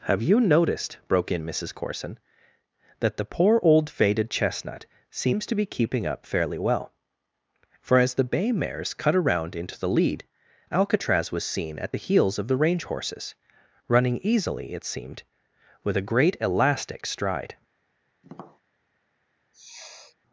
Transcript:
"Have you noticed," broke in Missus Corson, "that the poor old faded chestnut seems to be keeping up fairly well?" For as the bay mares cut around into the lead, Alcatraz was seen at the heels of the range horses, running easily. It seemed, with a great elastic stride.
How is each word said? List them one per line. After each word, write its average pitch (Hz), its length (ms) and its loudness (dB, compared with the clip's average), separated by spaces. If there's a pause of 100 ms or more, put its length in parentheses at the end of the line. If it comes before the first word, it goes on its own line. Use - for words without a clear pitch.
"Have 101 180 2
you 180 160 4
noticed," 170 580 2 (100)
broke 92 240 2
in 82 140 -2
Missus 82 260 -6
Corson, - 460 -8 (840)
"that 110 160 0
the - 140 -6
poor 214 300 2
old 156 260 6
faded 107 440 2
chestnut - 560 -4 (240)
seems 196 340 0
to - 80 -4
be 202 140 0
keeping 113 400 -2
up - 180 -4
fairly 85 320 0
well?" 104 340 -2 (880)
For 127 180 4
as 127 160 2
the 131 80 2
bay 160 280 0
mares 78 440 -4
cut 156 200 2
around 90 400 0
into 87 220 -6
the 90 120 -2
lead, 104 340 2 (480)
Alcatraz 104 600 0
was 85 140 -4
seen 78 320 -6
at - 160 -6
the - 60 -4
heels 117 420 2
of 101 80 -4
the 131 100 2
range 165 280 0
horses, - 500 -8 (540)
running 123 300 2
easily. 95 540 -2
It - 120 -8
seemed, - 380 -10 (600)
with 98 140 0
a 98 140 -2
great 123 280 4
elastic 113 680 0
stride. - 520 -4 (2750)